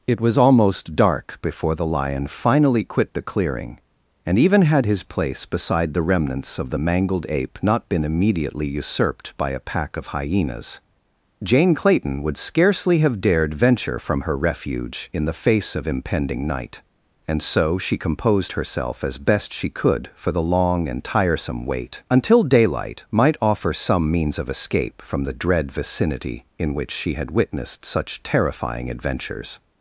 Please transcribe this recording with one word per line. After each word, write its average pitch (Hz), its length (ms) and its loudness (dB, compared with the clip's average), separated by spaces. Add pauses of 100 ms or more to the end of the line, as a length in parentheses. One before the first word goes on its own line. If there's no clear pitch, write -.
It 120 120 0
was 113 180 2
almost 113 580 6
dark 82 480 2
before 80 320 -2
the 82 100 -2
lion 69 420 -2
finally 123 560 4
quit - 300 -2
the 82 80 -4
clearing, 64 580 -4 (460)
and 92 140 2
even 190 240 6
had 147 220 4
his 101 180 0
place - 420 -4
beside 85 480 -2
the 85 80 0
remnants 78 560 0
of 65 140 -4
the 65 80 -2
mangled 87 500 0
ape 69 320 -4
not 107 300 0
been 80 160 0
immediately 80 600 0
usurped 71 680 -4
by 69 140 -2
a 67 100 -6
pack - 380 -6
of 78 100 -10
hyenas, 71 720 -2 (640)
Jane 139 320 4
Clayton 71 500 0
would 76 140 -2
scarcely 180 640 2
have 131 220 2
dared 80 320 2
venture 90 460 2
from 71 220 -2
her 73 160 -2
refuge 67 760 -4
in 78 120 -2
the 80 80 -2
face - 420 0
of 73 100 -4
impending 69 640 -2
night, 65 340 -6 (460)
and 78 160 -2
so 85 340 2
she 95 200 -2
composed 95 560 0
herself 62 520 -6
as 67 140 -4
best 101 340 0
she - 180 -4
could - 460 -2
for - 160 -4
the 82 120 0
long 90 440 2
and 64 160 -6
tiresome 78 640 -2
wait, 64 460 -6
until 202 320 6
daylight 87 680 2
might 127 320 4
offer 101 320 0
some 80 380 0
means 80 260 0
of 65 120 -6
escape - 520 -4
from 71 220 -4
the 67 100 -4
dread 82 380 0
vicinity 67 760 -4 (140)
in 76 160 -2
which 69 160 -4
she - 240 -4
had 67 160 -6
witnessed 80 520 -4
such - 380 -6
terrifying 62 680 -2
adventures. 60 680 -6 (220)